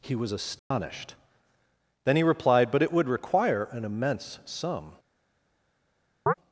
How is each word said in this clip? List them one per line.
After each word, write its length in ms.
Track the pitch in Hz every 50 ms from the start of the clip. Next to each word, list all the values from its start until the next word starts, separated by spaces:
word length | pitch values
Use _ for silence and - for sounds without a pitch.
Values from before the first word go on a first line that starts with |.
He 140 | - - 135
was 160 | 113 120 104
astonished. 800 | 101 95 - - - - _ _ 135 123 87 - - - - - - _ _ _ _ _ _ _ _ _ _ _ _ _ _ _ _ _ _
Then 100 | 131 139
he 80 | 160 165
replied: 480 | 165 156 - - 139 123 123 123 113
"But 100 | 117 139
it 100 | 156 -
would 160 | 165 170 165
require 580 | 127 127 - - - - 190 226 240 117 101 107
an 200 | - - 120 110
immense 540 | 107 104 110 123 143 127 101 - - - - -
sum. 480 | - - - - 175 165 95 76 78 80 - _ _ _ _ _ _ _ _ _ _ _ _ _ _ _ _ _ _ _ _ _ _ _ _ _ 415 508 _ _ _